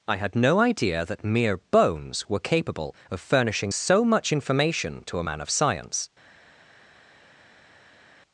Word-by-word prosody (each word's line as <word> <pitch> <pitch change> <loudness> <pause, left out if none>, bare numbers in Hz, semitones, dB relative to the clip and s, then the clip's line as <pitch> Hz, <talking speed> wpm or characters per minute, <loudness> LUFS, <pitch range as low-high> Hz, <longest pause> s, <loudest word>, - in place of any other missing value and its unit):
I 110 -2 0
had 100 -1 -6
no 130 - +4
idea 95 - +1
that - - -9
mere 110 -2 +1
bones 70 -8 +1
were 100 - -2
capable 100 - -3 0.2
of - - -7
furnishing 110 -6 0
so 190 - +3
much 220 -6 +2
information 145 - -1
to - - -6
a 85 - -4
man 75 -3 -6
of 75 - -10
science. - - 0
110 Hz, 135 wpm, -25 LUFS, -, 0.2 s, no